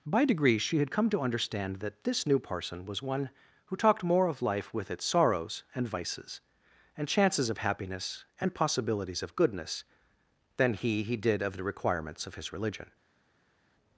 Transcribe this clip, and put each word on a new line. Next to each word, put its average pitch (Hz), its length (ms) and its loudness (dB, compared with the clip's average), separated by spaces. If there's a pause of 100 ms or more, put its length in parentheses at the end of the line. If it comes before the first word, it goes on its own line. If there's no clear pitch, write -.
By 208 200 4
degrees 147 380 4
she - 140 0
had 143 120 2
come 214 220 2
to 190 100 0
understand 107 560 -2
that 104 280 -8
this 247 200 -2
new 139 140 4
parson 90 480 -6
was 101 160 -8
one 135 260 -4 (380)
who 190 100 -6
talked 214 260 4
more 180 260 4
of 156 120 -6
life 104 320 0
with 104 180 -4
its 90 140 -4
sorrows, 107 580 2 (120)
and 123 120 -2
vices, - 540 -6 (560)
and 147 100 -4
chances 185 440 2
of 104 80 -2
happiness, 95 680 -4 (160)
and 185 140 0
possibilities 107 680 0
of 90 140 -8
goodness, 101 480 0 (720)
than 127 180 4
he 107 280 0
he 113 160 -2
did 104 240 2
of 95 160 -4
the 95 60 -6
requirements 85 640 -2
of 92 100 -12
his - 140 -10
religion. 104 400 -6 (1080)